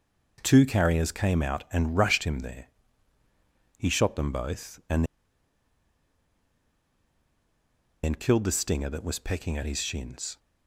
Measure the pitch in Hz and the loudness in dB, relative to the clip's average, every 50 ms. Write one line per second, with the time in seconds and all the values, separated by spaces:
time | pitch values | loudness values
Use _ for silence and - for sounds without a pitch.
0 | _ _ _ _ _ _ _ - - - 135 135 139 131 - 104 87 85 82 80 | _ _ _ _ _ _ _ -8 2 6 8 8 8 6 4 4 4 4 4 2
1 | 82 - - - - 95 90 82 73 67 69 73 - _ - 87 82 80 82 92 | 0 -2 -2 -2 0 2 2 2 0 0 -4 -6 -8 _ -2 0 0 2 2 2
2 | 104 101 - - - 82 73 64 64 62 60 62 - _ _ _ _ _ _ _ | 2 2 2 -2 -2 -4 -4 -4 -8 -10 -14 -14 -18 _ _ _ _ _ _ _
3 | _ _ _ _ _ _ _ _ _ _ _ _ _ _ _ _ - 90 - - | _ _ _ _ _ _ _ _ _ _ _ _ _ _ _ _ -2 -2 2 2
4 | 117 98 - - 76 71 67 65 62 71 85 - - - - - _ _ 80 80 | 2 2 2 -2 -4 -2 -2 -4 -4 -4 -6 -8 -10 -18 -20 -20 _ _ 0 0
5 | 82 - _ _ _ _ _ _ _ _ _ _ _ _ _ _ _ _ _ _ | 0 0 _ _ _ _ _ _ _ _ _ _ _ _ _ _ _ _ _ _
6 | _ _ _ _ _ _ _ _ _ _ _ _ _ _ _ _ _ _ _ _ | _ _ _ _ _ _ _ _ _ _ _ _ _ _ _ _ _ _ _ _
7 | _ _ _ _ _ _ _ _ _ _ _ _ _ _ _ _ _ _ _ _ | _ _ _ _ _ _ _ _ _ _ _ _ _ _ _ _ _ _ _ _
8 | - 78 78 - - - 120 113 104 92 82 - - - 90 71 71 69 71 78 | -2 -2 -2 -2 2 2 2 2 2 0 -2 -2 -2 -2 -2 -2 -2 -4 -6 -6
9 | - 85 - - _ - 95 87 - 85 76 71 71 76 71 - - - - 76 | -6 -6 -8 -6 _ -6 -6 -4 -4 -4 -4 -4 -4 -4 -4 -4 -6 -6 -6 -8
10 | 64 60 62 - - - - _ _ _ _ _ _ | -8 -10 -12 -12 -12 -12 -12 _ _ _ _ _ _